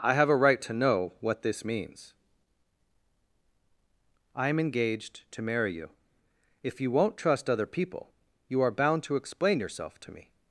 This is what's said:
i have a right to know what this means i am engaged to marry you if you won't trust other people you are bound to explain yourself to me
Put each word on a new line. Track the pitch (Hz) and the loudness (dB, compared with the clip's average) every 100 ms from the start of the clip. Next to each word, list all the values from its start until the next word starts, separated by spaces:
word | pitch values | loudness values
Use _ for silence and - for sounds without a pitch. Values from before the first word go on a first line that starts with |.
i | 120 | 2
have | 135 147 | 4 4
a | |
right | 139 139 131 | 6 6 4
to | - | -2
know | 113 135 101 90 - | 0 2 2 0 -4
what | 113 107 | -4 0
this | 113 104 | -2 -4
means | 107 113 76 - - _ _ _ _ _ _ _ _ _ _ _ _ _ _ _ _ _ _ _ _ _ _ | -6 -6 -8 -14 -20 _ _ _ _ _ _ _ _ _ _ _ _ _ _ _ _ _ _ _ _ _ _
i | - 131 | -4 0
am | 156 | 0
engaged | 160 120 117 110 - - _ | 0 0 0 -2 -8 -18 _
to | - | -8
marry | 110 117 107 | -4 -2 -2
you | 82 78 _ _ _ _ _ _ _ | -4 -12 _ _ _ _ _ _ _
if | 135 - | -8 -4
you | 131 | 0
won't | 131 208 - | 2 0 0
trust | 170 135 - | 0 0 0
other | 117 104 | -2 -2
people | - 180 - - _ _ _ _ | -4 -6 -6 -14 _ _ _ _
you | 131 | 0
are | 127 | 0
bound | 110 143 160 | 2 2 2
to | - | 0
explain | 139 - - 190 175 | -4 -4 0 2 2
yourself | 95 - 78 _ | -2 -8 -10 _
to | - | -18
me | 80 - _ _ | -18 -20 _ _